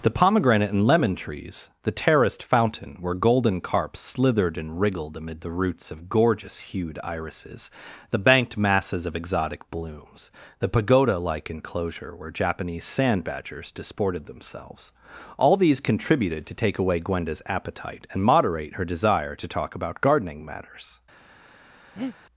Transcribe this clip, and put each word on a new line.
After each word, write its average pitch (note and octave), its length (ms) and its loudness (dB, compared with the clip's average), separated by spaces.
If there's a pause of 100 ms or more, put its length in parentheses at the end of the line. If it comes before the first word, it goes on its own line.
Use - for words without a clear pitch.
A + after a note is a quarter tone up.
The A2+ 80 4
pomegranate C3 600 4
and G2+ 160 4
lemon C#3 280 4
trees, - 540 -12 (140)
the A2 80 0
terraced C#3 500 4
fountain, A2 600 0
where F2 140 -2
golden A2+ 440 4
carp E2+ 380 -2
slithered G#2 600 2
and D#2+ 220 -6
wriggled F2 380 -2
amid D#2+ 240 -10
the E2+ 100 -6
roots F2+ 400 -2
of E2+ 160 -12
gorgeous A2 640 0
hued E2 320 -6
irises, - 680 -10 (420)
the A2 80 0
banked B2+ 380 4
masses G2 480 2
of E2+ 120 -4
exotic E2 520 -4
blooms, D#2+ 600 -10 (280)
the F#2+ 100 0
pagoda A#2 500 4
like D#2+ 300 -4
enclosure, E2 640 -6
where D#2+ 160 -12
Japanese F2 540 -4
sand A#2 400 0
badgers C#2 480 -10
disported F2 520 -4
themselves, - 680 -16 (440)
all D#3 200 6
these D#3+ 240 4
contributed G#2+ 640 0
to - 80 -14
take G#2 260 -2
away F2+ 220 2
Gwenda's E2+ 440 -2
appetite - 680 -8
and F#2+ 120 -2
moderate G2+ 520 2
her F#2+ 100 -4
desire E2 500 0
to - 140 -12
talk - 260 -6
about E2+ 240 -8
gardening F#2 460 0
matters. - 560 -16 (1400)